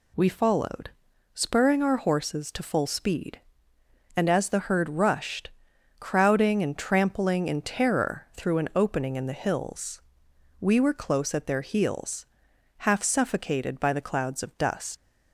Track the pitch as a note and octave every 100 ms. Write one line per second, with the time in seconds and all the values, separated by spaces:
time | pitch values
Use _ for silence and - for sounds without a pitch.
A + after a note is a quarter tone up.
0 | _ - F#3 - A3+ F3+ G1+ - - _
1 | _ _ _ - - A3+ C4 C#4+ C#4+ C4
2 | - D3+ - D3+ D3 - - D#3+ C#3+ -
3 | G#3 D#3+ - - _ _ _ _ _ _
4 | _ - E3+ F3+ G3 G3+ - F#3 D#3 D3+
5 | G#3 D#3 - - - - _ _ _ _
6 | - F#3 G3 G#3+ G#3+ G#3 D3+ C#3+ - F#3+
7 | F#3+ G3+ F#3+ F3+ - D3 - - B3+ E3
8 | - - - - F3+ D#3+ D#3 F3+ G#3 D#3
9 | C3+ C3 C3 C#3 G3+ C#3+ - - - -
10 | _ _ _ _ _ _ F#3+ A3+ C#4 D4
11 | - C#3 C#3+ D3+ - C3+ C#3+ G#3+ D3 F#2+
12 | - - - _ _ _ _ _ - G3+
13 | - - B3+ G3 - C#3 B2+ C3 C#3+ C#3+
14 | - C#3 C3 C3+ - _ C#3+ - - -
15 | _ _ _